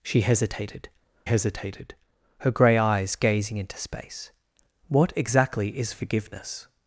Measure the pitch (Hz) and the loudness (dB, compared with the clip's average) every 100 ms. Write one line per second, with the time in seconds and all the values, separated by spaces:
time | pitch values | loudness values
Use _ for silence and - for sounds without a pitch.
0 | - 123 104 117 110 - 104 - - _ | 0 0 2 2 0 -4 -10 -12 -18 _
1 | _ _ - 117 110 - 98 - - - | _ _ -2 0 0 -4 -12 -12 -18 -20
2 | _ _ _ _ 131 117 123 113 110 101 | _ _ _ _ -2 6 6 6 4 2
3 | 95 - 113 107 104 107 95 - - - | -2 0 2 2 -2 -6 -8 -10 -10 -12
4 | - - - _ _ _ _ _ _ 139 | -12 -16 -18 _ _ _ _ _ _ 2
5 | 170 - 120 127 131 113 104 131 113 - | 2 0 2 2 2 0 -2 -2 -6 -6
6 | 104 110 104 - - - - _ | -4 -4 -4 -14 -14 -14 -16 _